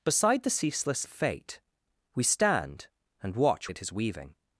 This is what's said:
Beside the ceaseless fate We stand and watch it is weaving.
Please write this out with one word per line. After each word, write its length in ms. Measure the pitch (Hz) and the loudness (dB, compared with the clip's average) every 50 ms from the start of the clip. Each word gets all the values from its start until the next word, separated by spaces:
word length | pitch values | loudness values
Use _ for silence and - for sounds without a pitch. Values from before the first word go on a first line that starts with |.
| _ | _
Beside 380 | 160 147 - - 214 254 269 | 2 2 4 4 4 4 4
the 80 | - 262 | 2 -2
ceaseless 560 | - - - 151 - - - 143 135 - - | 0 0 0 0 0 0 -2 -2 -2 -2 -4
fate 540 | - - - 160 135 85 - _ - - - _ _ _ _ _ _ _ _ _ _ _ | -8 -4 -2 -2 -2 -2 -4 _ -16 -18 -18 _ _ _ _ _ _ _ _ _ _ _
We 100 | 127 123 | 0 2
stand 640 | - - - 214 208 180 104 73 69 71 - - - _ _ _ _ _ _ - | 2 4 4 4 4 4 2 0 -4 -12 -14 -18 -20 _ _ _ _ _ _ -6
and 140 | 95 92 | -4 0
watch 340 | 117 143 143 90 - - - | 2 4 4 4 2 -4 -10
it 120 | 90 - | -10 -10
is 120 | - - 87 | -10 -8 -4
weaving. 420 | 101 113 110 87 71 69 71 78 _ _ _ _ | -2 -2 -2 -4 -6 -12 -14 -16 _ _ _ _